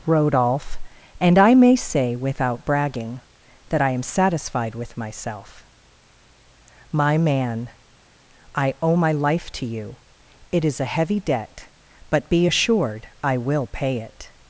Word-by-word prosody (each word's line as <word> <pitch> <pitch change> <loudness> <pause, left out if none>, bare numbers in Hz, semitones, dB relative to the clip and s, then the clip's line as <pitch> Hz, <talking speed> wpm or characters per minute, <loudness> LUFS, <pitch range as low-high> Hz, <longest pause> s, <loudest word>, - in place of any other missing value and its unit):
Rodolph; 145 -5 +1 0.4
and 180 +1 +5
I 200 +5 +9
may 250 0 +9
say, 130 - -1
without 130 -1 -3
bragging, 130 -5 -2 0.5
that 155 -3 0
I 135 -1 +2
am 125 -1 -3
satisfied 135 - -1
with 120 +1 -11
myself." 110 -2 -10 1.3
"My 150 0 +2
man, 130 -7 -1 0.8
I 135 -2 0
owe 165 +1 +3
my 160 -2 +2
life 150 +3 -1
to 130 - -6
you; 110 -3 -9 0.6
it 170 -3 +1
is 140 -3 -2
a 130 - -4
heavy 185 +6 0
debt, 195 - -5 0.4
but - - 0
be 175 0 +3
assured 170 - +1 0.2
I 135 -3 0
will 140 +1 -2
pay 130 -3 -4
it. 110 - -17
140 Hz, 135 wpm, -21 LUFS, 125-165 Hz, 1.3 s, I